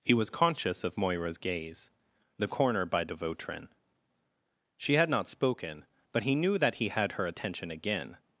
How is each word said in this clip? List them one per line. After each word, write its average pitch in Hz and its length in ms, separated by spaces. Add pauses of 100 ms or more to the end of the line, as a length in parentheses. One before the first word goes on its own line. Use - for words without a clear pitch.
He 127 100
was 110 160
conscious 160 540
of 90 140
Moira's 87 400
gaze 82 540 (460)
the 104 100
corner 113 380
by 85 180
de 82 100
Vautrin. 82 540 (1080)
She - 160
had 160 160
not 113 200
spoken 85 560 (260)
but 117 120
he 135 120
knew 185 220
that 139 180
he 107 140
had 101 240
her 98 120
attention 87 460
again. 80 460 (240)